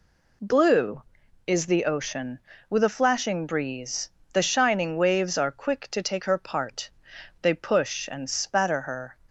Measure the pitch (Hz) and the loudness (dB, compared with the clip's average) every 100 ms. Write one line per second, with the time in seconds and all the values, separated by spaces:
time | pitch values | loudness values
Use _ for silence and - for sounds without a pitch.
0 | _ _ _ _ 202 262 330 196 110 139 | _ _ _ _ 2 4 6 6 2 -6
1 | - _ _ _ - 175 165 175 160 151 | -16 _ _ _ 0 0 2 2 2 -2
2 | - 135 127 127 _ - _ 214 214 - | -4 -6 -8 -10 _ -20 _ 2 2 2
3 | 254 247 220 180 160 160 139 131 123 - | 2 2 -2 -4 -2 -2 -2 -6 -8 -8
4 | - _ _ 190 180 - 247 202 165 160 | -8 _ _ 0 2 2 2 2 0 2
5 | 180 185 185 170 139 - - 269 - 208 | 2 2 0 0 -2 -2 -4 -4 -4 -6
6 | 185 190 196 190 - 156 127 - - _ | -4 -4 -2 -2 -2 -4 -4 -10 -16 _
7 | - - - _ 175 165 - 208 135 - | -20 -20 -20 _ 0 0 2 0 2 -6
8 | - 139 131 - - 196 190 147 135 127 | -10 -10 -6 -6 -2 0 0 -2 -4 -10
9 | 127 - - | -10 -18 -20